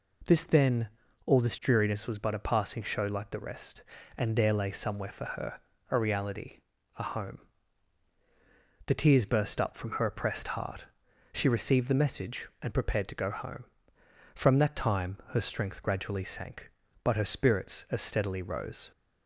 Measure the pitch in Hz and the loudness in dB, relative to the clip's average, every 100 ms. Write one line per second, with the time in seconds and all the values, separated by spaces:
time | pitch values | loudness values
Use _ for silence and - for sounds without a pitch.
0 | _ _ - 170 - 156 135 120 110 _ | _ _ 4 4 6 4 4 2 -2 _
1 | _ _ - 131 117 - - 117 104 104 | _ _ 2 4 4 0 4 4 4 0
2 | - 104 107 104 - 113 98 120 104 - | -4 -4 -4 -4 0 0 0 -4 -4 -4
3 | 101 101 104 104 - - - - - - | -2 -4 -6 -8 -8 -10 -12 -14 -20 -20
4 | - - 110 110 107 104 98 - 113 104 | -20 -6 0 2 4 2 0 -2 -2 -4
5 | 95 - - - - - _ _ _ 123 | -8 -8 -8 -6 -8 -10 _ _ _ 0
6 | 110 101 101 98 - - _ _ _ - | 2 0 -2 -6 -10 -16 _ _ _ -10
7 | 107 - 98 - _ _ _ _ _ _ | -6 -6 -8 -12 _ _ _ _ _ _
8 | _ _ _ _ _ _ _ _ - 135 | _ _ _ _ _ _ _ _ -4 2
9 | 156 135 104 110 104 - 101 - 113 - | 6 6 4 0 0 -2 -2 -4 -8 -2
10 | 110 - 110 - - - - - - _ | -2 -2 -2 -2 -4 -6 -8 -10 -18 _
11 | _ _ _ - 143 117 - 131 120 135 | _ _ _ 0 2 4 4 4 4 2
12 | 147 - 92 127 - _ 120 127 - 107 | 2 0 -6 -8 -12 _ -4 -2 0 -2
13 | 95 - 98 - - - - _ _ _ | -4 -4 -4 -4 -10 -12 -16 _ _ _
14 | _ _ - - 139 135 147 - 117 98 | _ _ -20 2 4 6 2 0 0 0
15 | 90 98 - 120 - - 101 - - 95 | -2 -8 -4 -2 -2 -4 -6 -4 -4 -4
16 | - 98 95 - 90 - - _ _ _ | -4 -4 -4 -6 -8 -14 -20 _ _ _
17 | 123 110 104 - 131 98 - - - 113 | -2 2 2 4 4 4 0 -4 -2 0
18 | - 110 101 95 92 76 50 - - _ | 0 0 -2 -4 -6 -6 -6 -6 -8 _
19 | _ _ | _ _